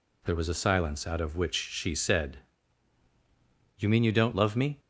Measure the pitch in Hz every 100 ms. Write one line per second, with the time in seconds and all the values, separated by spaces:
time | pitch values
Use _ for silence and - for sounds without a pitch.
0 | _ _ - 85 82 85 104 92 80 73
1 | - 82 78 78 85 - - - 98 73
2 | - 92 71 - _ _ _ _ _ _
3 | _ _ _ _ _ _ _ _ 104 113
4 | 117 107 113 98 107 110 139 143